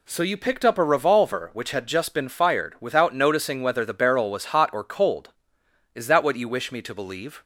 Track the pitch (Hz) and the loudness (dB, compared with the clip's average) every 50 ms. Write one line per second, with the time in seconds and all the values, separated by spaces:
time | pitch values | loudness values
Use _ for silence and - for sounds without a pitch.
0 | _ - - - 170 - 202 202 - 247 262 - - 233 - 190 170 147 147 131 | _ -10 -6 -4 -4 -4 -4 -4 -4 -4 -2 2 2 2 4 4 2 2 2 2
1 | 131 170 202 214 190 139 104 87 82 87 - 110 123 - - 135 120 117 139 165 | 4 4 6 6 4 2 -2 -8 -8 -8 -10 -8 -8 -4 -4 -4 -4 0 -2 -2
2 | 165 - _ 156 135 127 - - 170 175 151 101 80 80 - _ - 120 135 156 | -2 -2 _ -6 -6 -6 -2 0 0 2 2 0 -4 -6 -10 _ -12 0 4 4
3 | 170 165 120 135 139 147 151 151 - - 139 131 127 127 120 123 113 101 101 - | 4 4 2 2 2 2 2 0 -2 -4 -6 -2 -2 -2 0 -2 -4 -4 0 2
4 | 123 127 131 131 113 101 101 95 - - - 156 156 - - 107 104 _ - - | 2 4 4 2 0 0 -4 -6 -6 0 2 2 2 2 -2 -10 -10 _ 0 2
5 | 202 175 101 73 - - _ _ _ _ _ _ _ _ _ _ _ _ _ 117 | 2 2 2 -2 -8 -18 _ _ _ _ _ _ _ _ _ _ _ _ _ -12
6 | 113 117 156 165 139 147 135 120 120 113 120 127 127 - 131 117 - - 107 101 | 0 4 4 4 4 2 -2 -2 -6 -4 -4 -6 -6 -6 -10 -12 -12 -10 -10 -10
7 | 101 92 95 92 104 147 - - _ | -10 -10 -10 -12 -12 -14 -16 -18 _